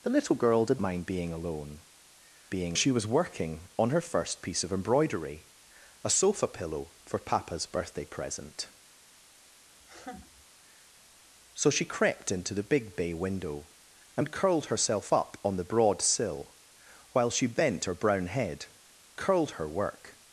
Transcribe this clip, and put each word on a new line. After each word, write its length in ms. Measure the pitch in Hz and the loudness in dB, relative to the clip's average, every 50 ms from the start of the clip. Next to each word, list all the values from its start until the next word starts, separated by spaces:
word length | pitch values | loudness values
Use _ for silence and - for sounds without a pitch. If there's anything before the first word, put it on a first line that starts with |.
| - | 0
The 60 | 233 | 4
little 260 | 254 294 - - 160 | 2 2 4 4 2
girl 300 | 117 123 117 113 113 113 | 4 6 6 6 6 6
did 160 | 110 131 127 | 4 4 2
mind 260 | 98 95 90 90 85 | 2 0 0 -2 -2
being 260 | - 95 90 85 85 | -2 -2 -2 -2 -2
alone, 500 | 82 80 82 85 80 76 73 73 76 78 - - - - - - - - - - - - - - | -4 -4 -4 -4 -4 -4 -6 -10 -12 -14 -18 -20 -20 -20 -20 -20 -20 -20 -20 -20 -20 -20 -10 -6
being 260 | - 92 87 85 85 | -4 -2 -2 0 0
she 160 | - - 139 | 2 2 4
was 160 | 127 120 98 | 2 2 0
working 600 | 107 120 156 175 - - - 92 80 80 80 87 - - | 2 2 2 2 0 -4 -6 -4 -4 -4 -8 -12 -8 0
on 120 | - 110 120 | 0 2 2
her 120 | 143 170 | 2 0
first 400 | - - - 87 85 - - - | 0 0 0 0 0 0 -6 -6
piece 220 | - 98 87 - - | -6 -6 -4 -4 -4
of 80 | 82 | -2
embroidery, 760 | 95 95 90 107 120 143 160 151 120 92 78 71 73 78 - - - - - - - - - - - - - | -4 -4 0 2 4 4 4 2 0 -4 -6 -8 -10 -12 -16 -20 -20 -20 -20 -20 -20 -20 -20 -20 -20 -6 0
a 60 | - | 0
sofa 360 | - - 190 190 202 - - | 2 4 4 2 2 2 -2
pillow 460 | - - - 92 80 78 73 69 - - - - | -2 -2 -8 -6 -4 -4 -6 -6 -8 -14 -20 -8
for 140 | - - | -6 -6
papa's 480 | 104 - - 120 104 - - 87 80 - | -6 -2 0 -2 -2 -2 -4 -6 -6 -6
birthday 400 | - - 90 85 - - - 73 | -4 -4 -4 -4 -4 -8 -10 -10
present. 640 | - - - 69 71 - - 69 76 - - - - - - - - - - - - - - - - - - - - - - - - - - - - - - - 254 247 - - - - - - - - - - - - - - - - - - - - - - - - - - - - | -8 -8 -8 -8 -8 -8 -10 -12 -14 -12 -12 -12 -12 -14 -20 -20 -20 -20 -20 -20 -20 -20 -20 -20 -20 -20 -20 -20 -20 -20 -20 -20 -20 -20 -20 -20 -20 -20 -18 -16 -16 -16 -16 -18 -20 -20 -20 -20 -20 -20 -20 -20 -20 -20 -20 -20 -20 -20 -20 -20 -20 -20 -20 -20 -20 -20 -20 -20 -18 -8
So 160 | - - 147 | 2 2 4
she 160 | 139 - 180 | 4 4 -2
crept 460 | - - - 220 180 - - - - | -4 0 2 2 2 2 -2 -4 -4
into 220 | 98 92 87 - 101 | -4 -4 -4 -4 -4
the 100 | 101 98 | -4 0
big 320 | - 151 139 113 101 95 | 2 0 0 0 -2 -4
bay 180 | - 87 85 85 | -4 -2 -2 -2
window 540 | 82 90 95 98 92 87 80 73 73 73 - - - - - - - - - - | -2 -2 -2 -2 -4 -6 -6 -8 -8 -12 -16 -20 -20 -20 -20 -20 -20 -20 -8 -2
and 160 | - 151 - | -2 -2 -2
curled 340 | - - - 190 180 151 - | -2 0 2 4 2 2 0
herself 480 | - 120 104 - - 110 98 - - 165 | -2 -2 0 0 0 0 -2 2 2 2
up 240 | 120 - - - - - | 2 2 -2 -8 -4 -2
on 140 | 101 98 | -2 -2
the 60 | 90 87 | -2 -4
broad 380 | - 110 117 113 104 92 - | 0 2 4 6 6 4 4
sill 540 | - - - - 120 95 76 69 71 - - - - - - - - - - - - - | 2 0 0 0 -2 -4 -4 -6 -10 -12 -18 -20 -20 -20 -20 -20 -20 -20 -20 -20 -20 0
while 180 | - 127 120 120 | 2 2 2 2
she 160 | - - 131 | 2 0 0
bent 400 | 117 113 - 170 139 95 73 - | 0 2 2 2 2 2 0 -2
her 100 | 95 90 | -4 -2
brown 340 | - - 107 101 95 90 | 2 2 2 2 2 0
head 380 | 90 95 135 117 87 73 - - - - - - - - - - - - | -2 -2 -2 -2 -2 -4 -8 -12 -16 -16 -20 -20 -20 -20 -20 -20 -18 -12
curled 340 | - - - 190 180 156 135 | -4 0 2 2 2 2 0
her 180 | - - 80 76 | -4 -8 -8 -4
work. 500 | 76 92 101 - - - - - - - - - | -2 -2 -2 -2 -4 -10 -20 -20 -20 -20 -20 -20